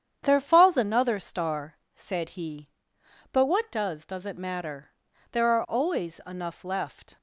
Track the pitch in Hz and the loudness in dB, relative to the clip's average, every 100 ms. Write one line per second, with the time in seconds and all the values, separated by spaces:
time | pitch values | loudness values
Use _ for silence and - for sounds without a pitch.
0 | _ _ - 277 - 330 370 302 208 226 | _ _ 2 2 6 8 8 6 2 2
1 | 247 202 - - 165 151 147 _ _ _ | 2 -2 -4 -4 -2 -4 -8 _ _ _
2 | - 180 165 - 160 151 151 _ _ _ | -6 -6 -6 -6 -8 -8 -16 _ _ _
3 | _ - _ 262 262 392 453 220 208 156 | _ -20 _ 0 2 0 0 -4 -4 -6
4 | - 185 196 175 185 180 160 143 - _ | -10 -8 -8 -8 -6 -6 -6 -10 -14 _
5 | _ _ _ 233 233 233 - 233 330 302 | _ _ _ 0 2 2 0 -2 0 -2
6 | 170 - - 180 175 - 180 190 151 - | -6 -10 -12 -6 -8 -8 -6 -4 -6 -10
7 | - - | -20 -20